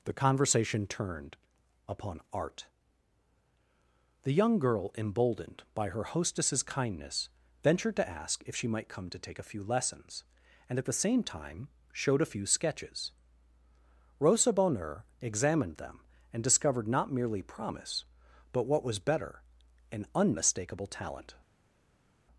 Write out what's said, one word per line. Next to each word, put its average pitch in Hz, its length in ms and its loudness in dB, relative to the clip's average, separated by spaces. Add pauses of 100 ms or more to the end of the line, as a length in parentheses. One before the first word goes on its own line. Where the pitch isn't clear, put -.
The - 100 -4
conversation 131 720 4
turned 85 500 -6 (500)
upon 98 340 -8 (120)
art. - 360 -6 (1500)
The 135 80 0
young 214 260 6
girl 117 400 2
emboldened, 107 680 0 (120)
by 104 140 -2
her 101 160 -4
hostess's - 580 0
kindness, 95 680 -4 (340)
ventured 180 340 4
to 196 120 -2
ask 80 380 -6
if 117 80 -10
she - 120 -2
might 110 220 -2
come 92 200 -8
to 90 100 -12
take 87 180 -10
a - 120 -12
few 104 140 -8
lessons, - 600 -4 (440)
and 127 120 -2
at 131 80 -2
the 117 80 -2
same 240 320 2
time 80 420 -10 (240)
showed 139 300 2
a 156 100 0
few 101 140 -4
sketches. - 680 -2 (1120)
Rosa 220 320 6
Bonheur 120 500 2 (180)
examined 113 560 0
them - 240 -12 (300)
and 117 140 -4
discovered 123 420 2
not 139 240 0
merely 120 320 -2
promise, - 640 -8 (480)
but 120 140 2
what 147 180 2
was 110 140 -2
better, - 440 -2 (480)
an 107 140 -6 (100)
unmistakable 98 720 0
talent. 73 480 -10 (1040)